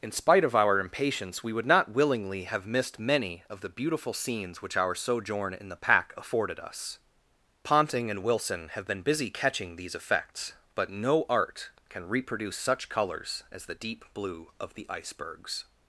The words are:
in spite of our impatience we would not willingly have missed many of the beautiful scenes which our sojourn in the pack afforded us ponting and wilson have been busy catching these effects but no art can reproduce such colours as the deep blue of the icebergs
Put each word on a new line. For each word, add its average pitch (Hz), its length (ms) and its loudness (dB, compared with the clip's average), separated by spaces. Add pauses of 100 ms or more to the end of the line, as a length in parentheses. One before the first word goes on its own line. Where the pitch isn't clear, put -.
in 110 80 -8
spite 180 320 6
of 120 120 2
our 104 240 8
impatience 95 640 -2
we 113 100 -2
would 113 140 -2
not 160 240 6
willingly 107 540 2
have 98 200 -4
missed 123 320 0
many 110 540 0
of 98 100 -10
the 101 80 -6
beautiful 135 440 -2
scenes 101 460 -4
which - 160 -8
our 92 200 4
sojourn 104 580 -2
in 95 160 -12
the 90 60 -8
pack - 420 6
afforded 104 420 0
us - 380 -10 (680)
ponting 147 460 2
and 98 140 -4
wilson 101 460 0
have 98 180 -8
been 98 160 -4
busy 147 260 0
catching 95 460 -2
these 87 180 -10
effects - 600 -4 (200)
but 95 160 -2
no 123 400 2
art - 400 0 (200)
can 87 200 -10
reproduce 110 480 -2
such - 320 -2
colours - 600 -2
as 95 160 -14
the 85 80 -6
deep 113 400 -8
blue 87 440 -8
of - 160 -10
the 101 140 -14
icebergs - 760 -10 (220)